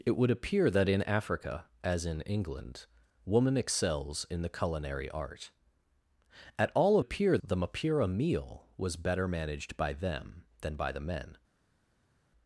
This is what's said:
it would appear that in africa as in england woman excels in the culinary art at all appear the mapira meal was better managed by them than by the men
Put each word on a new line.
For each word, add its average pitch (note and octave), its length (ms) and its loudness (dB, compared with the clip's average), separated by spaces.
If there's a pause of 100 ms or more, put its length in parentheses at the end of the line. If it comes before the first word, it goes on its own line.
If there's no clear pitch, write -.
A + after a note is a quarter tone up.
it A#2+ 120 2
would B2 140 4
appear E3+ 400 2
that F#2+ 180 6
in G2 140 4
africa - 600 -2 (180)
as F2 220 0
in D#2+ 160 -4
england C#2+ 640 -6 (380)
woman B2 320 4
excels D#2+ 760 -2
in F2 120 -4
the E2+ 80 -2
culinary D2 640 -4
art - 400 -10 (1040)
at G#2+ 160 0
all F#3+ 260 6
appear E3+ 460 2
the F#2 140 0
mapira C#3 520 0
meal F#2 560 -2 (120)
was F#2 180 -2
better F2+ 320 0
managed D#2 480 -4
by D2 160 0
them D#2+ 540 -6 (160)
than D#2 140 -4
by C#2+ 160 -4
the C#2 100 -6
men D#2 360 -6 (1080)